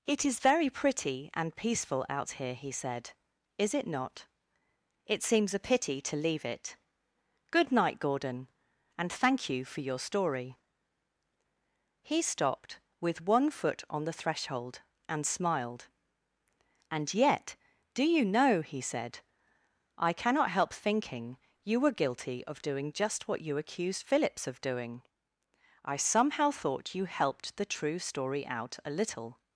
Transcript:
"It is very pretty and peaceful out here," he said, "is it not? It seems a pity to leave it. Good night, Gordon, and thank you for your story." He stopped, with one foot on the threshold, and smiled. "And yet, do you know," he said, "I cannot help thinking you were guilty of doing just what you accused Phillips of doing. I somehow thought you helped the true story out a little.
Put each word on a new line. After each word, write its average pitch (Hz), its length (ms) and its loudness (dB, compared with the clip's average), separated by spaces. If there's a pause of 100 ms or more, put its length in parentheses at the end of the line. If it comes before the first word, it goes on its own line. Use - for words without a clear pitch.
"It 285 180 0
is 269 140 2
very 294 300 6
pretty 143 680 0
and 165 200 -2
peaceful 208 540 -2
out 139 220 -4
here," 127 240 -6
he 135 160 -10
said, 123 400 -6 (480)
"is 208 160 0
it 294 100 0
not? 135 400 -4 (800)
It - 160 0
seems 214 320 2
a 196 60 0
pity 147 420 0
to - 140 -4
leave 156 280 0
it. - 320 -8 (760)
Good 330 200 4
night, 208 280 4
Gordon, 135 500 -2 (480)
and 170 160 -2
thank 254 340 2
you 127 160 -2
for - 180 -8
your 127 180 -4
story." 135 560 -2 (1500)
He 320 220 0
stopped, - 560 -2 (200)
with 170 280 -2
one 254 240 4
foot - 400 -2
on 151 140 -4
the 160 140 -6
threshold, 127 640 -4 (260)
and 151 180 -2
smiled. 127 600 -2 (1040)
"And 156 240 0
yet, 240 420 4 (380)
do 254 100 0
you 320 220 6
know," 214 360 6
he 139 200 -6
said, 120 380 -6 (800)
"I 170 140 4
cannot 254 360 2
help 180 240 2
thinking 131 640 -2 (260)
you 220 160 2
were 285 120 4
guilty 127 540 -2
of - 180 -10
doing 143 280 -2
just - 360 -2
what - 140 -2
you 151 180 -2
accused 180 420 -4
Phillips - 460 2
of 131 140 -8
doing. 120 420 -4 (840)
I 143 100 -2
somehow 285 540 4
thought 139 460 -2
you 185 100 0
helped - 520 0
the 202 120 -4
true 160 300 -2
story 135 480 -4
out 120 360 -6
a 151 60 -6
little. 143 480 -4 (180)